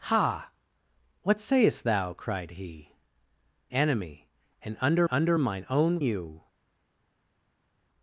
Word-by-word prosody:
"Ha! - - +1 0.7
What 210 0 +2
sayest 240 +1 +3
thou?" 100 -6 0
cried 90 -1 -7
he. 80 -5 -13 0.7
"Enemy! 110 - -1 0.3
And 110 0 -8
under 165 +6 +3
under 165 +5 +2
mine 105 -10 -2
own 155 +4 +2
you?" 90 - -4
115 Hz, 95 wpm, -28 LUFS, -, 0.7 s, sayest